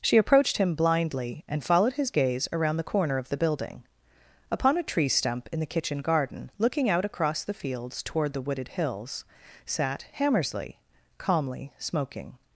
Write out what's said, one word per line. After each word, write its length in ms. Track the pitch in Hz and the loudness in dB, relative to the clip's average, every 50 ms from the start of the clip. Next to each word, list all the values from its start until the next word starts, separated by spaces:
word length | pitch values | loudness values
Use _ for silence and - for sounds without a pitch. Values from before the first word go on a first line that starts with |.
| - | 0
She 140 | - 240 | 4 4
approached 400 | 220 208 - 277 269 277 - - | 4 6 8 6 6 6 4 0
him 160 | - 196 180 160 | 0 0 0 2
blindly 680 | 143 160 165 165 165 170 156 135 131 123 120 - 147 - | 2 2 2 4 2 0 0 -2 -4 -4 -4 -8 -10 -8
and 160 | - 151 151 - | -6 -6 -4 2
followed 300 | - 175 175 202 247 254 | 4 4 4 4 4 2
his 160 | - 277 240 | 0 -4 0
gaze 380 | - 151 135 127 123 131 - - | 2 2 2 4 2 -2 -4 -4
around 260 | - 165 160 156 160 | -2 0 0 0 0
the 60 | 160 165 | -2 -2
corner 340 | - - 202 175 147 135 | 0 0 0 2 2 0
of 120 | 131 131 - | -2 -2 -2
the 80 | 143 | -2
building. 460 | 139 170 160 151 - - - - 123 - _ _ _ _ _ _ _ _ - _ _ _ _ | 0 2 2 2 0 -4 -8 -8 -14 -18 _ _ _ _ _ _ _ _ -20 _ _ _ _
Upon 280 | - - - 262 294 | -4 2 2 2 2
a 60 | 349 311 | 2 -2
tree 240 | - - 185 147 | 0 0 0 2
stump 400 | 131 - - - 123 120 123 - - | 2 0 0 0 0 -4 -4 -6 -6
in 80 | - 156 | -4 -4
the 120 | 160 - | -4 -2
kitchen 280 | - 165 - - 147 143 | -2 -4 -2 -2 -6 -4
garden, 520 | 135 165 165 156 139 - - - 123 123 _ | 0 0 2 2 0 -2 -6 -12 -12 -12 _
looking 320 | - 208 247 - 302 269 226 | 0 0 0 2 2 2 2
out 160 | 175 175 190 | 2 2 0
across 380 | 208 - - 170 151 156 - - | -2 -2 0 0 0 0 -2 -6
the 100 | - - | -6 -8
fields 500 | - - 135 127 120 120 127 - - - | -4 -4 -4 -4 -4 -6 -8 -10 -8 -10
toward 300 | - - 160 151 147 135 | -4 -2 0 0 0 -2
the 80 | 139 | -4
wooded 280 | 127 143 139 135 127 - | -4 -2 -4 -4 -4 -6
hills 540 | - - 165 135 107 98 117 127 - - - _ - - - - - - _ | -2 -2 -2 -2 -2 -4 -8 -8 -10 -12 -12 _ -20 -20 -20 -20 -20 -18 _
sat 420 | - - - 147 131 135 - - - | -6 -2 -2 -2 -2 -2 -6 -10 -16
Hammersley, 680 | - - 277 294 262 185 147 - - 104 76 - - _ _ _ _ _ _ _ _ | -4 0 2 4 4 2 2 0 -4 -6 -6 -6 -10 _ _ _ _ _ _ _ _
calmly 560 | _ - - 180 160 143 131 127 127 139 139 _ | _ 0 2 2 2 2 -2 -6 -8 -10 -14 _
smoking. 600 | _ - - - 156 139 - - 104 69 78 - - _ _ _ | _ -8 -4 -2 -2 -2 -2 -6 -12 -12 -12 -16 -20 _ _ _